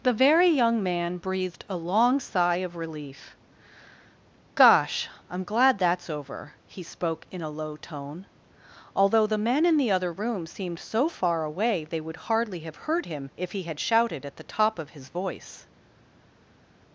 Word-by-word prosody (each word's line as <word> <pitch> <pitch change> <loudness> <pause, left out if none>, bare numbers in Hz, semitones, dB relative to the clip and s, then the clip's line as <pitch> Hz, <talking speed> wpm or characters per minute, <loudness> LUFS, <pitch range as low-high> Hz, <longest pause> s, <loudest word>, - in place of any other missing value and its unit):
The 250 - +4
Very 300 +10 +6
Young 235 -8 +3
Man 175 -1 -2
breathed 185 -2 -4
a 190 - -3
long 220 +10 +3
sigh 175 -8 +1
of 180 -1 -4
relief. 150 -5 -9 1.2
"Gosh, - - +6 0.2
I'm 180 +2 -4
glad 240 +6 +4
that's 180 -1 0
over." 145 -1 -7
He 185 - -11
spoke 165 -1 -5
in 180 -3 -7
a 155 - -4
low 155 0 -6
tone, 150 +3 -9 0.7
although 215 +3 +4
the 215 0 0
men 240 +8 +2
in 340 -2 +5
the 260 -7 +2
other 185 -2 +1
room 200 -1 -4
seemed 175 -1 -6
so 235 +7 0
far 170 - -1
away 175 +3 -1
they 160 +1 -4
would 160 +7 -8
hardly 225 -6 0
have 160 - -11
heard 330 +3 0
him 140 -4 -7
if 180 0 -5
he 195 -3 -4
had 160 -3 -6
shouted 230 -4 +1
at 140 - -10
the - - -14
top 215 -3 +2
of 155 -2 -8
his 135 -3 -14
voice. 180 +1 -7
180 Hz, 170 wpm, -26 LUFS, 160-225 Hz, 1.2 s, Very